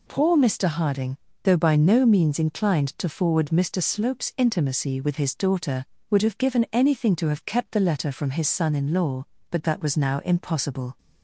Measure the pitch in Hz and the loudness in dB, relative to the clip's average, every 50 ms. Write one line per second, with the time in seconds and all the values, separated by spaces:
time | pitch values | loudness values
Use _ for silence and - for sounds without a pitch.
0 | _ _ - - 294 330 349 302 262 220 - - - 165 147 165 165 147 139 143 | _ _ -2 0 2 4 4 4 4 2 2 0 -2 -2 0 0 -2 0 0 -2
1 | 131 127 135 _ - - - _ _ 190 180 160 165 160 151 151 151 175 214 254 | -4 -6 -6 _ -14 -20 -20 _ _ 2 2 4 4 4 4 4 4 6 4 4
2 | 262 233 208 190 165 151 143 - 160 156 _ - 214 208 185 151 139 139 - - | 4 4 4 4 4 2 0 0 -2 -2 _ -2 0 0 0 0 0 -2 -4 -6
3 | - 160 - - 180 170 160 160 160 143 160 170 185 - - 185 160 - - 208 | -8 -8 -4 -2 0 2 2 2 2 2 0 0 0 0 -4 -4 -4 -4 -4 -2
4 | 214 247 262 - - - _ - 254 240 - 185 147 135 127 - - 143 131 131 | -2 -4 -4 -4 -10 -10 _ 0 0 0 2 0 -2 -2 -2 -4 -4 -4 -4 -2
5 | 135 147 143 - 143 131 - _ - 190 190 180 - 143 131 127 131 _ - - | -4 -4 -2 -2 -4 -4 -2 _ 0 0 0 0 -2 -4 -4 -4 -6 _ -18 -20
6 | - _ 208 202 202 220 - _ 262 262 - 247 226 _ - 240 262 285 277 - | -6 _ 0 2 2 0 -2 _ -4 0 0 0 -2 _ 0 0 2 2 0 0
7 | - 220 180 - 170 151 151 - _ - - 247 - _ - 214 196 180 156 - | 0 0 0 0 0 -2 -2 -4 _ -4 -4 -4 -4 _ -2 0 0 0 -2 -2
8 | - 147 131 - 147 135 135 160 156 - - - 170 156 151 143 139 143 165 185 | -4 -6 -4 -4 -4 -4 -2 -2 -4 -4 -2 -2 -2 0 0 -2 -2 -2 -2 -2
9 | 180 147 131 131 - _ - - - _ - 170 - 170 151 - - 147 - 151 | -2 -2 -4 -6 -8 _ -18 -20 -10 _ -6 -2 -2 -2 -2 -2 -4 -2 -2 0
10 | 143 135 135 139 - 180 175 175 - - 170 143 - 147 131 135 127 123 - _ | 0 0 -2 -2 0 0 -2 -2 0 -4 -4 -4 -4 -6 -6 -6 -8 -8 -10 _
11 | _ _ _ _ | _ _ _ _